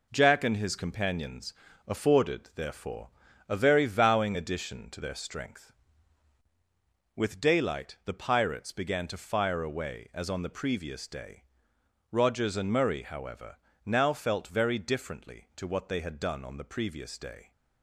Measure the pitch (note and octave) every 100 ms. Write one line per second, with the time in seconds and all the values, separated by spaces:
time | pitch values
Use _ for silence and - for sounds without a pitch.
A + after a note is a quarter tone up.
0 | _ - C#3 C#3+ B2+ G#2 G#2 - F2+ G#2+
1 | G2 F2+ C#2 B1 - - - - - G2+
2 | D3 C#3+ F2 B1+ - - D2+ - C#2 A1+
3 | A1 _ - - - G2+ C3+ D3 C#3 G2
4 | A2+ A2+ G#2+ F#2 E2 F2+ - B1 G#1 -
5 | D2 C#2 - E2 B1+ - - _ _ _
6 | _ _ _ _ _ _ _ _ _ _
7 | _ - G#2+ F#2+ D3 E3+ A2 C#2+ - -
8 | - - - A#2+ G2+ B1+ - - F#2 F#2
9 | F2 F#2 - G#2+ G2 E2+ D#2 D#2 D2+ A#1+
10 | - - F2 F#2 F2 - C#3 A#2+ D#2 C2
11 | - C#2+ G#1 G1+ _ _ _ _ _ _
12 | _ A2+ B2 A#2+ A2+ F#2+ F#2+ A#2+ B2+ D2
13 | - D2+ C2 A#1 A1+ - _ _ - A#2
14 | C#3+ C#3+ A#2+ G#2 - F#2+ A#2 A#2+ G2 B2+
15 | - C#2+ - A#1 _ - F#2 F#2+ - F#2
16 | E2 D2+ F#2 C#2+ C2 C#2 C#2+ - A2 D2+
17 | B1+ - B1+ A1+ - _ _ _